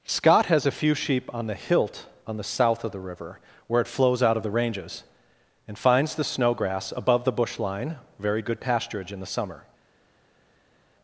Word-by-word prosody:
Scott 225 - +5
has 155 -5 +3
a 140 - +4
few 150 +1 +1
sheep 130 -3 -1
on 115 -1 -5
the 105 - -4
hilt - - 0 0.2
on 110 -1 -6
the 105 - -6
south 115 +2 +1
of 115 - -3
the 100 - -9
river, 90 -1 -11 0.3
where 120 +1 +3
it - - -6
flows 125 -1 +2
out 115 -2 +4
of 115 - -2
the 110 - -3
ranges, 115 -2 -3 0.6
and 105 - -12
finds 130 +5 +4
the 150 - -1
snow 120 -2 +1
grass 95 -3 -3
above 120 -1 +2
the 130 - +2
bush 120 -1 -2
line 100 +11 -4 0.2
very 105 +2 -1
good 115 +1 -4
pasturage 115 -6 -2
in 100 - -9
the 95 - -9
summer. - - -6
115 Hz, 195 wpm, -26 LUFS, 105-130 Hz, 0.6 s, Scott